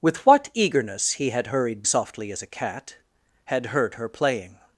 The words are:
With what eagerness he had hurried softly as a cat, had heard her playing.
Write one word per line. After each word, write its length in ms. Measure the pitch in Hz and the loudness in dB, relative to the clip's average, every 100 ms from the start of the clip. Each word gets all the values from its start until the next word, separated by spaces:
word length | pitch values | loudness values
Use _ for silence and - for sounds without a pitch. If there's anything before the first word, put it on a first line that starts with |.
With 240 | 165 - | 0 4
what 240 | - 285 - | 6 6 4
eagerness 600 | 233 196 135 110 98 - | 0 2 2 -2 -4 -4
he 160 | - 135 | -2 -2
had 180 | 120 117 | -2 -2
hurried 380 | 135 120 104 | -2 -2 -2
softly 460 | - 131 104 - 104 | 0 0 -2 -8 -10
as 120 | 95 | -10
a 40 | 98 | -12
cat, 500 | - 117 120 - - _ _ _ _ | -8 -6 -6 -14 -20 _ _ _ _
had 220 | - 131 120 | -4 -4 -2
heard 280 | 135 113 | 0 0
her 140 | - 113 | -2 -12
playing. 500 | - 147 120 92 95 _ | -2 -2 -2 -8 -20 _